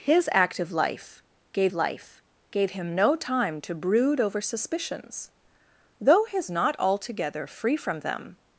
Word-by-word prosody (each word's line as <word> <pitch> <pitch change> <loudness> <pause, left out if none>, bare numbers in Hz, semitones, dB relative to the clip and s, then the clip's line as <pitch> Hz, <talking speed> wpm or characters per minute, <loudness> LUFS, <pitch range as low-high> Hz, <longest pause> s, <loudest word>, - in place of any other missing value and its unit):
His 330 +5 +4
active 180 -1 +3
life 165 -2 -3 0.3
gave 190 -1 +2
life 170 - -4 0.3
gave 200 -3 +1
him 175 -3 -6
no 210 +10 +5
time 255 - -1
to 170 +4 -7
brood 235 - +2
over 210 -2 0
suspicions, 240 +10 -5 0.7
though 350 +10 +7
his 390 - -4
not 175 - +1
altogether 190 -6 -1
free 235 +7 -1
from - - -4
them. - - -7
205 Hz, 140 wpm, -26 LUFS, 180-290 Hz, 0.7 s, though